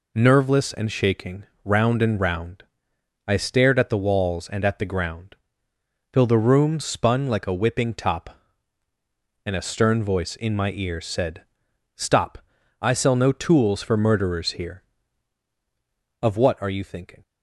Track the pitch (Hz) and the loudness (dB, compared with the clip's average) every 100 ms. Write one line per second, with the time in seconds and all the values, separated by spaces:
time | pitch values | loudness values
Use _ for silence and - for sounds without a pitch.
0 | _ 110 123 139 131 139 - - 110 - | _ 2 6 6 4 0 0 -6 -6 0
1 | 98 92 - 92 - _ 98 104 117 117 | -2 -2 -8 -14 -18 _ 0 2 2 2
2 | 113 107 92 85 87 92 _ _ _ _ | 0 0 -2 -2 -8 -16 _ _ _ _
3 | _ _ - 101 - 127 131 127 120 107 | _ _ -2 -2 0 2 4 4 0 -2
4 | 101 98 90 85 - 104 101 - 95 95 | 0 0 0 -4 -6 -2 -2 -2 -6 -4
5 | 87 82 98 - _ _ _ _ _ _ | -4 -8 -18 -20 _ _ _ _ _ _
6 | _ 135 120 117 113 139 151 160 - - | _ 0 4 4 4 4 2 -2 -6 -2
7 | 113 123 139 104 - 92 113 120 117 107 | 0 0 -2 -2 -2 -2 -2 0 -4 -4
8 | 98 82 - - _ _ _ _ _ _ | -4 -4 -8 -20 _ _ _ _ _ _
9 | _ _ _ _ 104 95 - - 113 113 | _ _ _ _ -6 -6 -6 0 2 2
10 | 101 95 85 - 113 104 101 95 92 82 | 0 -2 -4 -6 -4 -2 -4 -4 -6 -8
11 | - - 85 82 _ _ _ _ _ _ | -8 -6 -6 -8 _ _ _ _ _ _
12 | - 127 85 - _ _ _ _ 110 127 | 0 0 0 -10 _ _ _ _ -4 0
13 | 139 127 131 135 - 160 107 101 - 107 | 0 2 2 0 2 4 4 -2 -2 0
14 | 107 107 95 85 - - 85 90 _ _ | 2 2 0 -4 -6 -8 -12 -12 _ _
15 | _ _ _ _ _ _ _ _ _ _ | _ _ _ _ _ _ _ _ _ _
16 | _ _ 117 101 131 - 98 98 95 90 | _ _ -2 2 2 2 -6 -6 -8 -14
17 | 90 - _ _ | -16 -20 _ _